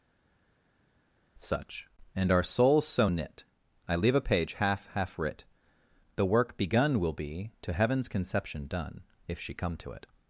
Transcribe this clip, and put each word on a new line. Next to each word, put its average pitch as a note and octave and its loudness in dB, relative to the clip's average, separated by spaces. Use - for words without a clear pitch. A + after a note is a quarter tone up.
Such: - -6
and F#2+ 2
our F2+ 6
souls C#3 4
so G#2+ 2
knit, E2+ -4
I F2 2
leave A#2 4
a C#3 4
page E2 0
half G2 -2
half F#2 -4
writ, D2+ -4
The G2+ 2
work A2+ 2
begun A2+ 2
Will E2 0
be D#2+ -8
to F2+ -6
heaven's A2+ 0
conception F2 -4
done, E2 -8
If E2+ -6
she - -10
come E2+ -4
to - -12
it. - -14